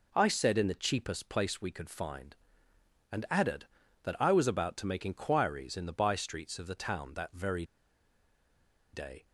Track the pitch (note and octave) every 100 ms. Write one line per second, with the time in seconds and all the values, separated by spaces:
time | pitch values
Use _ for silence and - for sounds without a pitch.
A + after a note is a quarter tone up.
0 | _ - G#3 - B2 G#2+ G2+ F#2 - C3
1 | - F2+ - - G2 - F#2 - F2 -
2 | E2 C#2 C2+ - _ _ _ _ _ _
3 | _ G#2 - F3+ D3 C#2+ - _ _ _
4 | - - D#3 F#3+ B2+ F#2+ F2 - G2 F#2
5 | G2 - - D3+ G2 C#2+ C2+ F#2 E2+ E2
6 | G#2 G2 - D#2+ D#2 - F2 F#2 - F#2
7 | C#2 E2 F2 F2 G2 F2+ E2+ _ _ _
8 | _ _ _ _ _ _ _ _ _ -
9 | C#2 C2 _